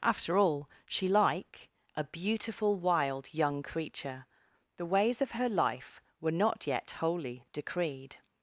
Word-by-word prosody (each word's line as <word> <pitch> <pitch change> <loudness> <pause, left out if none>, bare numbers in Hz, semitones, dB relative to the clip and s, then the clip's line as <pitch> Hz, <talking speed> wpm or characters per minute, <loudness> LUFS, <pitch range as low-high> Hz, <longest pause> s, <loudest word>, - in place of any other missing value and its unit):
After 200 -5 +2
all, 150 -8 +3 0.2
she 190 - 0
like 195 -2 +2 0.3
a 150 - -1
beautiful 210 +6 0
wild 150 -7 +1
young 145 -2 +1
creature. 140 -4 -6 0.5
The 175 - -4
ways 205 +8 +3
of 275 - +1
her 245 +1 0
life 160 - -1 0.2
were 160 0 0
not 190 -2 +1
yet 130 -4 -1
wholly 145 -8 -3
decreed. 145 -3 -4
170 Hz, 135 wpm, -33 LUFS, 145-205 Hz, 0.5 s, all